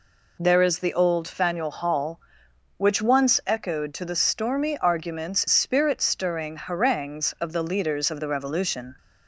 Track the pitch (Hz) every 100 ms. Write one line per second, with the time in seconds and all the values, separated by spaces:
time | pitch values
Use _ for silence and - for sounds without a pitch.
0 | _ _ _ - 175 180 180 175 180 -
1 | 180 170 165 - 175 170 156 - 170 151
2 | 147 165 _ - _ _ _ _ 202 196
3 | 214 262 262 - - 220 - 156 151 -
4 | 175 175 - - 220 277 302 311 175 170
5 | 170 160 165 190 - - - 262 302 -
6 | - - 185 165 156 156 - 175 254 180
7 | 143 147 - - 165 165 165 196 160 147
8 | 147 151 147 143 139 160 190 127 123 -
9 | _ _